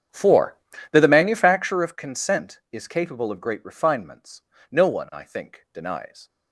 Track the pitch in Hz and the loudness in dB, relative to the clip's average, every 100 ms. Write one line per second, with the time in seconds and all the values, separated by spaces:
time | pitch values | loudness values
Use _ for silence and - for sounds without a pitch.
0 | _ - 202 131 - _ _ - - 151 | _ -2 4 4 2 _ _ -20 0 4
1 | 151 147 185 220 180 185 - 185 170 - | 6 6 4 2 2 2 -2 -6 -6 -8
2 | 143 123 - 196 - - _ 110 - 170 | -14 -8 -4 -4 -6 -20 _ -16 -8 -8
3 | 170 123 113 98 113 107 95 - 160 135 | -6 -6 -6 -6 -6 -8 -12 -4 -2 -2
4 | 82 62 - - _ _ _ 147 185 98 | -8 -20 -20 -20 _ _ _ 2 2 0
5 | 69 73 73 104 80 - _ - 85 80 | -8 -16 -12 -12 -12 -20 _ -12 -10 -10
6 | - - - _ _ | -12 -20 -20 _ _